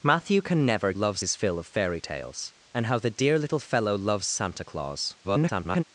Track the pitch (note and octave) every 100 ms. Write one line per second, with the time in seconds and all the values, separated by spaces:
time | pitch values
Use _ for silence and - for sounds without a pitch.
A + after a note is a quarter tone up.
0 | C#3+ E3 - G3 - E3+ C3 G#2+ G2 F#2+
1 | G#2 F#2+ F#2+ - G2+ E2+ E2 A2 F#2 E2+
2 | - C#2+ B1+ - - _ _ B2 A2+ A#2+
3 | A#2+ G#2+ C3+ D#3 D3 D3+ - B2 G#2 G2+
4 | G2+ G#2 - - F#2+ - - D#2+ C#2+ C#2+
5 | - - G2 D3 D#3+ G2 E2 G#2 D#3+